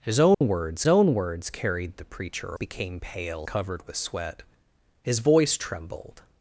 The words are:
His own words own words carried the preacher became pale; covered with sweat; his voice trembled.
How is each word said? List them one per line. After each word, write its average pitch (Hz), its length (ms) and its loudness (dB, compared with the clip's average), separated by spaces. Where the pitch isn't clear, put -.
His 113 180 0
own 165 280 6
words 85 400 -2
own 180 260 6
words 90 340 -4
carried 87 500 -4
the - 140 -16
preacher - 440 -8
became 90 460 -8
pale; 82 480 -8
covered 92 420 -6
with - 120 -10
sweat; - 440 -8
his 120 160 -2
voice 151 360 6
trembled. - 680 -10